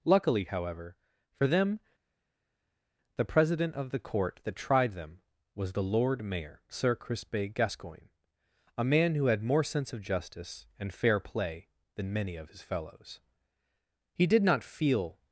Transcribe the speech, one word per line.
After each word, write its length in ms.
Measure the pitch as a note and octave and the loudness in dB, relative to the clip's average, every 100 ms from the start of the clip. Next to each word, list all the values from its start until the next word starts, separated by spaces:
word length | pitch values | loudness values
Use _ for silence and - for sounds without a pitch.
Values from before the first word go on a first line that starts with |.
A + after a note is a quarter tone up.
Luckily, 420 | D3+ G3 D#3+ A2 | 6 4 6 0
however, 520 | F2+ F#2 F2 E2+ E2+ - _ _ _ | 0 -4 -4 -8 -12 -16 _ _ _
for 160 | _ C#3 | _ 2
them, 320 | E3+ G3 G#3+ _ _ _ _ _ _ _ _ _ _ _ _ _ - | 4 2 -2 _ _ _ _ _ _ _ _ _ _ _ _ _ -6
the 80 | |
president 500 | A2+ D#3 D#3+ E3 E3 | 2 2 2 0 -2
of 160 | C#3+ C3 | -4 -6
the 80 | B2+ | -6
court 420 | - G#2+ F2+ - | -2 0 -2 -2
that 100 | - | -10
tried 380 | F#2+ - C3 B2+ | -8 2 2 2
them 280 | F#2 D#2 F2 _ _ _ | -4 -12 -16 _ _ _
was 180 | G2+ F#2+ | -6 -4
the 100 | F#2+ | -2
Lord 400 | F#2+ A2 B2+ B2+ | 0 2 2 -2
Mayor 400 | G#2 F2+ F2 - _ | -4 -6 -8 -16 _
Sir 260 | - B2+ | -2 0
Crispe 580 | A#2+ - A#2 - G#2+ G2+ | 0 -4 -8 -4 -4 -4
Gascoigne, 560 | G#2+ A2 - F2+ D2+ - _ _ _ _ _ _ - | -2 -2 -2 -12 -16 -20 _ _ _ _ _ _ -4
a 80 | |
man 300 | A#2+ D3+ E3+ | 2 2 2
who 120 | D3+ C3+ | 2 2
had 160 | G#2+ | 2
more 200 | A2+ D3 | 2 0
sense 300 | D3 D3+ C3+ | 0 -4 -6
of 80 | A#2 | -10
justice 640 | G2 F#2 - - F2 - - _ | -4 -4 -4 -14 -12 -14 -20 _
and 140 | G2 | -10
fair 260 | - A#2+ G#2 | 0 2 2
play 500 | - A2+ F2+ E2 _ _ _ | 0 -4 -4 -6 _ _ _
than 180 | - G2 | -8 -4
many 240 | G#2+ G2 E2 | -2 -2 -6
of 120 | D#2 | -12
his 140 | F2+ | -18
fellows. 580 | - F2+ D#2 - - - _ _ _ _ _ _ _ _ _ | -6 -6 -6 -16 -20 -20 _ _ _ _ _ _ _ _ _
He 140 | - F3 | 0 4
did 160 | A3 | 6
not 200 | G3 C3 | 4 2
feel 560 | - - D3+ A#2+ E2+ - _ | -2 -2 2 2 0 -10 _